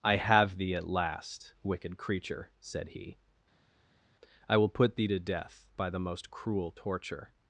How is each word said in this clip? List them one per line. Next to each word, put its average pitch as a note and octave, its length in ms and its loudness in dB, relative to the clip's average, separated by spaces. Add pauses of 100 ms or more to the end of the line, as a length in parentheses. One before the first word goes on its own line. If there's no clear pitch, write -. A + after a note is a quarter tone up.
"I G#2 120 6
have G2+ 420 6
thee F#2 160 -2
at E2+ 140 -4
last, F2 720 -4
wicked F2+ 340 -4
creature!" - 540 -6 (100)
said - 300 -10
he; - 300 -14 (1300)
"I A2 120 4
will G#2+ 100 4
put A#2+ 280 2
thee A2 100 0
to G2 120 0
death F2 580 -8
by F#2 120 -2
the F2+ 100 -4
most F2 300 -6
cruel G2 460 -4
torture!" - 560 -8 (200)